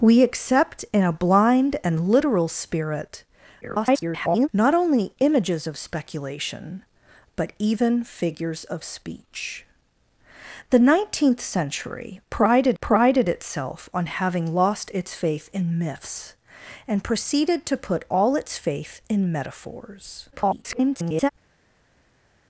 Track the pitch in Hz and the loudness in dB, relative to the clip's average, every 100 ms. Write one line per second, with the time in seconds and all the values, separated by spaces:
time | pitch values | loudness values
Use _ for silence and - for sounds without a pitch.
0 | 226 233 254 - - 262 330 - - 208 | 8 8 6 2 0 2 2 -4 -2 2
1 | 185 160 180 196 220 254 277 277 175 160 | 2 2 4 4 6 4 2 0 -2 0
2 | 175 247 302 202 170 - - 165 156 151 | 2 2 4 0 0 -6 -6 -6 -4 -6
3 | 151 - _ _ - - - 214 226 277 | -10 -16 _ _ -20 -18 -6 -2 2 0
4 | 165 160 - 196 285 196 233 339 349 262 | 0 -4 0 0 2 2 4 4 2 0
5 | 190 _ 285 302 180 165 160 147 - 160 | -2 _ 2 2 2 -2 -4 -10 -8 -10
6 | - 156 139 143 - 117 151 190 _ _ | -8 -10 -8 -8 -10 -10 -12 -14 _ _
7 | _ - _ - - _ 214 220 233 240 | _ -20 _ -6 -6 _ -2 2 2 2
8 | 233 - 170 156 165 160 - 160 - - | -2 -4 -4 -2 -6 -6 -8 -10 -10 -14
9 | 165 - _ - - - - _ _ _ | -14 -14 _ -12 -12 -12 -18 _ _ _
10 | _ _ _ - - - - 247 247 339 | _ _ _ -20 -20 -20 2 6 6 4
11 | 415 - 285 247 - 185 143 - - - | 0 2 2 2 -2 -4 -2 -6 -8 -12
12 | - 185 _ - 208 247 262 196 - 214 | -12 -16 _ 0 4 4 4 -2 0 4
13 | 247 262 180 - - - 135 - - 180 | 4 4 0 -2 -6 -8 -8 -10 -8 -6
14 | 160 - 185 175 165 170 190 208 - 190 | -4 -4 -2 -2 -2 2 2 0 -6 -8
15 | 175 - 165 151 - 196 170 170 160 135 | -8 -4 -4 -4 -6 -4 -2 -2 -4 -6
16 | - - - _ _ - - - - 202 | -14 -14 -16 _ _ -20 -20 -18 -4 -4
17 | - 220 - 285 302 339 - 262 - 170 | -2 -4 0 0 2 0 -2 -4 -2 -4
18 | - 185 220 285 - - - 143 160 - | -2 2 2 0 -4 -6 -6 -6 -10 -18
19 | _ 214 185 156 131 - - - - 196 | _ 0 0 -2 -6 -12 -16 -16 -16 -18
20 | - - - - 202 - - - 262 269 | -18 -20 -20 -2 -2 -2 -6 -2 -2 0
21 | 170 156 277 _ _ _ _ _ _ _ | -4 0 -2 _ _ _ _ _ _ _
22 | _ _ _ _ | _ _ _ _